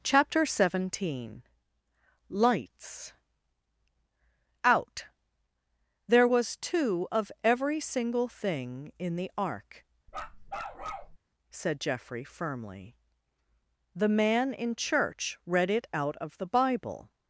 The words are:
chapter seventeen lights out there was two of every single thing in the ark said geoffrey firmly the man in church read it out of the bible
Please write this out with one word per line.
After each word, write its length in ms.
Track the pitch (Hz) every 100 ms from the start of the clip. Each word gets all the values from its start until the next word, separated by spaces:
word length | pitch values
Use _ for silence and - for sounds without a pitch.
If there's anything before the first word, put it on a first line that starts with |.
chapter 440 | - 277 294 320 311
seventeen 960 | - 185 185 185 - 185 131 113 107 - _ _ _ _ _ _ _ _
lights 840 | 190 240 196 101 _ - - - - _ _ _ _ _ _ _ _ _ _ _ _ _ _
out 420 | 247 208 - - - _ _ _ _ _ _ _ _ _ -
there 200 | 240 247
was 300 | 247 233 -
two 540 | - 339 262 175 180
of 220 | 220 202 -
every 380 | 220 247 277 311
single 480 | - 254 233 240 240
thing 640 | - 202 147 123 127 151 _
in 200 | 180 170
the 120 | 185 -
ark 480 | 185 104 _ - _ _ - - - - - - - - - - - - _ _ _
said 300 | - 175 143
geoffrey 460 | 156 123 - 120
firmly 720 | 139 - 165 127 107 95 95 _ _ _ _ _ _ _ _ _ _
the 140 | 180 208
man 440 | 214 214 233 269
in 220 | - 240
church 640 | 233 - 294 202 - - - -
read 240 | 180 180
it 160 | 214 -
out 240 | 160 143 -
of 200 | 156 -
the 100 | 185
bible 680 | 247 262 247 110 78 - _